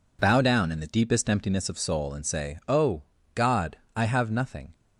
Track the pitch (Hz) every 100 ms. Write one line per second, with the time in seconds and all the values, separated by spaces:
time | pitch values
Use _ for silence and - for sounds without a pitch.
0 | _ - 98 123 127 123 85 80 78 110
1 | 113 120 - 104 98 95 - - - 78
2 | 71 71 73 80 71 85 - 143 151 80
3 | - _ _ - 120 120 82 - _ 110
4 | 113 131 113 110 127 78 67 - _